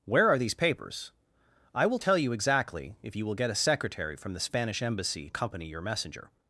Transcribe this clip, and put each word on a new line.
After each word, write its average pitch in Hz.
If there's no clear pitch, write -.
"Where 165
are 151
these 120
papers?" -
"I 127
will 233
tell 190
you 127
exactly 110
if 110
you 107
will 107
get 120
a -
secretary 95
from 98
the 87
Spanish 117
Embassy 92
accompany 82
your 80
messenger. 85